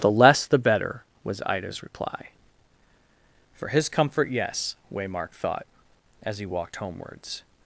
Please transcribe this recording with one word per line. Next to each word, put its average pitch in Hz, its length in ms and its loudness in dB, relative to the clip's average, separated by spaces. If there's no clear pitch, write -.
"The 107 100 6
less 123 360 8
the 143 100 4
better," 110 460 0
was 98 220 -6
Ida's 95 380 -4
reply. - 460 -10
For - 80 -6
his 147 200 0
comfort, 147 420 0
yes, - 460 -4
Waymark 92 480 -6
thought, - 280 -4
as 104 160 -6
he 101 80 -8
walked 87 300 -6
homewards. - 680 -12